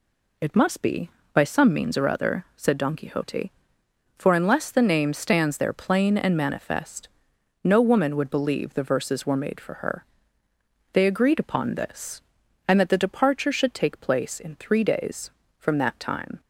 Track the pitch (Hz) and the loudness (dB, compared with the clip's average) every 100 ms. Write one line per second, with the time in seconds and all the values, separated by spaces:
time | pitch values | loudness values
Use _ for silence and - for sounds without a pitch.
0 | _ _ _ _ 156 208 277 - - - | _ _ _ _ 0 2 2 0 -4 -4
1 | 170 _ _ - 147 - 269 147 143 - | -8 _ _ 2 2 4 4 4 -2 0
2 | 139 - - 185 - _ - 139 139 156 | -2 0 -2 -2 -8 _ -2 0 -2 -6
3 | - - - - - _ _ _ _ _ | -8 -8 -6 -6 -8 _ _ _ _ _
4 | _ _ 190 175 180 294 - - 233 160 | _ _ 2 2 2 0 0 0 2 2
5 | 147 147 - 170 151 - - - - 190 | 0 -4 -2 0 0 -2 -4 -4 -2 0
6 | 196 208 185 165 139 - - - 160 - | 2 0 0 0 -2 -6 -6 -6 -6 -18
7 | - _ _ _ _ _ 180 208 233 240 | -20 _ _ _ _ _ 2 4 4 2
8 | 147 147 143 147 147 135 135 - 135 131 | 2 -2 -2 -2 -2 -4 -4 -6 -2 -2
9 | - 135 - 135 - - - - - - | -2 -4 -2 -4 -4 -10 -14 -8 -6 -6
10 | _ _ _ _ _ _ _ _ _ 185 | _ _ _ _ _ _ _ _ _ 2
11 | 190 190 254 311 - 135 - - - - | 2 2 2 2 0 -2 -2 -4 -8 -10
12 | - - _ _ _ _ - 190 180 190 | -14 -16 _ _ _ _ 2 2 4 2
13 | 190 - 269 277 294 - 254 - 151 - | 0 2 0 2 -2 0 -2 0 -4 -2
14 | - 131 - - 160 147 - 220 214 - | -2 -2 -2 -10 -14 -14 0 2 2 0
15 | - - - _ _ _ - 147 127 - | -4 -10 -16 _ _ _ -2 0 0 -2
16 | - 95 - - | -8 -8 -8 -14